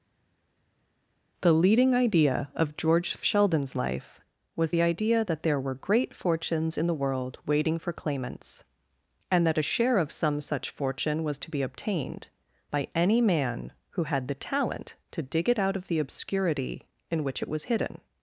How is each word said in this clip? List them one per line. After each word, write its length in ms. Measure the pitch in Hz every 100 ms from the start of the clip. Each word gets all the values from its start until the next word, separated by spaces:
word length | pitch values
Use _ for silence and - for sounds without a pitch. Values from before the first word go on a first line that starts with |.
| _ _ _ _ _ _ _ _ _ _ _ _ _ _
The 100 | 175
leading 420 | 160 185 220 262
idea 540 | 254 240 180 147 127 139
of 240 | - 156 -
George 400 | 160 165 170 -
Sheldon's 540 | - 208 202 160 135
life 460 | 131 123 131 - - _ _ _ -
was 160 | 160
the 140 | 165
idea 400 | 170 170 214 226
that 180 | 220 160
there 180 | 160 143
were 140 | 135
great 400 | 131 - 220 254
fortunes 640 | - 185 165 - 160 160 160
in 80 | 170
the 80 |
world 460 | 156 139 131 127 -
waiting 360 | - 147 156 160
for 120 | -
claimants; 720 | 160 156 139 127 - - - _ _ _ _ _ _ _
and 120 | 175
that 140 | 165 156
a 40 |
share 360 | 151 - 240 226
of 140 | 147
some 280 | - 156 147
such 300 | - 135 -
fortune 540 | - 135 131 156 151
was 160 | 156 143
to 100 | -
be 140 | 147
obtained 640 | 131 - - 185 - - - _ _ _ _
by 160 | 147 -
any 260 | 165 180 233
man 520 | 226 165 131 120 123 _ _
who 140 | -
had 240 | 143 139 127
the 80 | 139
talent 580 | - 285 233 - - - _
to 140 | -
dig 260 | 131 160 180
it 80 | 240
out 180 | 196 190
of 120 | -
the 100 | 160
obscurity 880 | 147 - - 190 185 143 127 123 - _ _
in 140 | 165
which 180 | 139 -
it 60 | -
was 160 | 156
hidden. 360 | - 226 - - _ _